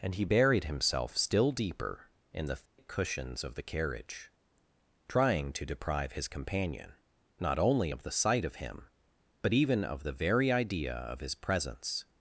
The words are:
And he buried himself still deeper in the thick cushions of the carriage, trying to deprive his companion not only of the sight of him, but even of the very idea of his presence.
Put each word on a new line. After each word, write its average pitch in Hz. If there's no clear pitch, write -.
And 92
he 101
buried 113
himself 69
still 117
deeper 90
in 80
the 69
thick -
cushions 65
of 64
the -
carriage, -
trying 98
to -
deprive 71
his -
companion 87
not 73
only 98
of 64
the -
sight 110
of 73
him, -
but 101
even 127
of 71
the 73
very 117
idea 92
of 60
his 67
presence. -